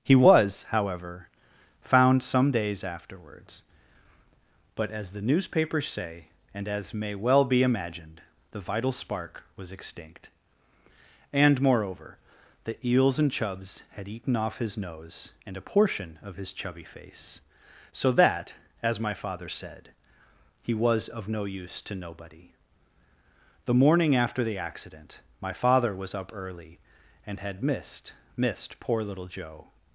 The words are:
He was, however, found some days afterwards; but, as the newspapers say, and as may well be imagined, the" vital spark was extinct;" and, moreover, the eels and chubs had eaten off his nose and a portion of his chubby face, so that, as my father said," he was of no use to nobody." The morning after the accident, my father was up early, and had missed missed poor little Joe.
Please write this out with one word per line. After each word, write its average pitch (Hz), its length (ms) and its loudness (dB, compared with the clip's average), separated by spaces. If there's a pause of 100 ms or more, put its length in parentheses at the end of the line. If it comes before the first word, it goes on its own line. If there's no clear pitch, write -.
He 135 120 8
was, 127 540 8
however, 90 580 -2 (560)
found 127 400 6
some 135 280 4
days 107 320 -2
afterwards; 87 760 -12 (1120)
but, 107 140 -2
as 104 220 -8
the 98 100 -8
newspapers 156 680 0
say, 85 400 -8 (280)
and 101 120 -6
as 104 260 -4
may 104 200 -4
well 123 320 4
be 123 160 2
imagined, 87 600 -2 (280)
the" 104 100 -10
vital 113 320 -2
spark 90 520 -8 (120)
was 92 160 -12
extinct;" 82 600 -14 (1000)
and, 143 280 6
moreover, 113 560 0 (460)
the 110 180 -6
eels 127 380 4
and 147 100 4
chubs 95 600 -6
had 98 180 -10
eaten 117 300 -2
off 110 220 -2
his 113 180 -2
nose 82 560 -10 (120)
and 95 120 -10
a 92 40 -10
portion 90 600 0
of 92 160 -10
his 98 160 -8
chubby 85 320 -10
face, - 560 -12 (500)
so - 200 2
that, 120 440 2 (280)
as 113 160 0
my 107 160 -2
father 95 340 -8
said," - 460 -12 (680)
he 117 140 -2
was 113 340 2
of 110 180 -10
no 107 200 -4
use 95 340 -8
to - 140 -10
nobody." 82 580 -12 (1120)
The 123 100 2
morning 151 400 6
after 123 300 0
the 107 140 -4
accident, 82 640 -12 (180)
my 95 140 -6
father 123 420 2
was 95 180 -8
up 95 200 -8
early, 90 480 -12 (440)
and 101 140 -8
had 98 240 -6
missed - 480 -4 (240)
missed - 420 -2
poor 113 240 -2
little 95 260 -6
Joe. 78 420 -12 (240)